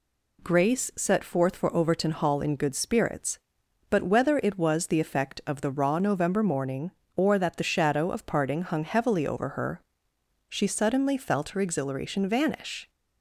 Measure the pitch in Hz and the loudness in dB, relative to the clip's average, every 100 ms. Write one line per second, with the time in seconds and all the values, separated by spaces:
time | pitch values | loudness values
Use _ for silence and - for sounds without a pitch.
0 | _ _ _ _ - 175 196 254 - - | _ _ _ _ 2 4 4 0 -4 -6
1 | - 190 - 180 175 - 175 175 160 160 | 0 0 0 0 0 2 0 2 2 0
2 | 160 160 156 143 147 143 147 - - 233 | -2 0 0 0 -2 -2 -2 -4 0 0
3 | 175 - - - _ _ _ _ _ 202 | 0 -4 -8 -10 _ _ _ _ _ 0
4 | 180 214 262 294 202 196 165 156 - 160 | 4 4 4 2 0 0 0 0 2 0
5 | 156 143 135 - - 139 147 143 139 156 | 0 -2 -2 -6 -8 -4 -4 0 0 2
6 | 202 190 175 196 214 135 131 131 170 _ | 2 2 2 2 0 0 -2 -4 -8 _
7 | _ - 190 202 175 - - - 151 147 | _ 0 2 4 2 -2 -2 2 2 2
8 | 170 226 - 151 135 147 180 156 156 220 | 0 -4 -2 -2 0 -2 -2 -4 0 0
9 | 240 190 139 - 139 - 127 170 _ _ | 2 0 0 -4 -6 -4 -6 -6 _ _
10 | _ _ _ _ _ - 202 - 214 262 | _ _ _ _ _ -4 -2 0 0 2
11 | 277 269 - 135 151 185 196 156 139 135 | 0 -2 -2 -2 -2 -4 -2 -2 -4 -4
12 | 135 196 196 233 302 - - - - _ | -4 -2 0 0 0 -2 -10 -12 -14 _
13 | _ _ | _ _